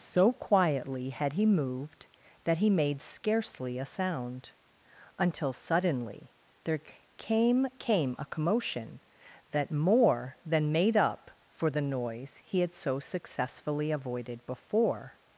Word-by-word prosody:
So 185 +6 +5
quietly 140 - +1
had 140 +1 -2
he 205 +6 +2
moved 145 -7 0 0.4
that 165 -1 +3
he 210 +4 +4
made 145 -6 +2
scarcely 145 - -2
a - - -3
sound, 130 -8 -4 0.7
until 165 -7 +1
suddenly 135 - -1 0.3
there 160 -1 -1 0.4
came 240 +4 +3
came 165 - +2
a - - -6
commotion 155 - -2 0.5
that 145 +1 -1
more 150 - +4
than 155 -2 +2
made 190 +8 +4
up 205 - +2 0.2
for 160 - 0
the 150 0 -1
noise 130 -2 -4
he 185 - 0
had 175 -1 0
so 135 -5 -3
successfully 150 -2 -4
avoided 125 -4 -5
before. 210 - -1
150 Hz, 125 wpm, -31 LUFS, 130-185 Hz, 0.7 s, So